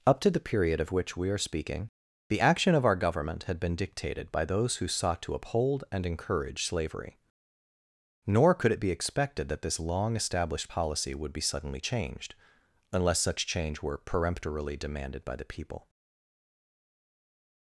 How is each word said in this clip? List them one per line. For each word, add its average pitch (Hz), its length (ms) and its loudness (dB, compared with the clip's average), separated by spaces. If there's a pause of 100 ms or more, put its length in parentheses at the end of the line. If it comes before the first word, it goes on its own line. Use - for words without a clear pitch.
Up 135 140 4
to 202 100 6
the - 80 2
period 82 400 2
of - 120 0
which 90 240 0
we 90 140 0
are 101 80 0
speaking, 80 540 -4 (360)
the 104 140 2
action 170 320 6
of 147 100 6
our 107 120 6
Government 85 480 -2
had 90 160 -4
been 87 160 2
dictated - 560 -6
by 78 140 2
those 104 320 0
who 87 100 -2
sought 85 340 0
to - 140 -4
uphold 131 560 0
and 92 160 -2
encourage 82 580 -2
Slavery; - 540 -4 (1040)
nor 135 300 6
could - 160 4
it 101 80 2
be 101 100 0
expected 85 600 -2
that 76 120 -2
this 80 180 -2
long 92 360 0
established 85 540 -2
policy 76 460 -2
would 73 200 -6
be 76 80 -6
suddenly 71 400 -4
changed, - 560 -6 (580)
unless 87 260 4
such - 280 0
change 78 340 -4
were 73 160 -4
peremptorily 76 800 -2
demanded 71 480 -8
by 64 100 -6
the - 120 -10
people. - 400 -12 (1800)